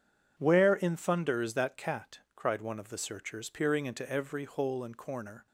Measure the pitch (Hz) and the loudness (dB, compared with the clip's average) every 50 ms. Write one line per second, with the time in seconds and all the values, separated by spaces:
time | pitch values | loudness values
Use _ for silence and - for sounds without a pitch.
0 | _ _ _ _ _ _ _ _ 139 156 170 180 190 196 202 196 185 175 170 160 | _ _ _ _ _ _ _ _ 4 6 8 8 8 8 6 4 2 0 0 0
1 | - - 175 175 165 151 123 117 117 113 110 135 127 135 - - - 165 151 113 | 0 0 2 2 2 0 2 0 0 0 2 0 0 0 -2 -6 -4 -4 -4 -4
2 | - _ - - _ _ _ - - 117 110 104 107 113 113 107 104 110 - 101 | -8 _ -20 -20 _ _ _ -2 0 0 0 0 -4 -6 -6 -8 -8 -10 -8 -8
3 | - - 110 98 - - - 110 113 - - - 156 147 151 147 143 131 117 - | -8 -8 -8 -10 -10 -10 -10 -10 -10 -12 -4 0 0 2 2 0 -2 -4 -6 -8
4 | 131 - 131 143 139 139 147 143 143 131 - - 139 135 131 127 123 117 113 - | -6 -4 -4 -4 -4 -4 -8 -8 -8 -6 -4 -2 -2 0 -2 -4 -6 -8 -10 -12
5 | - - 135 123 110 101 107 123 - _ | -10 -8 -6 -6 -8 -10 -14 -18 -20 _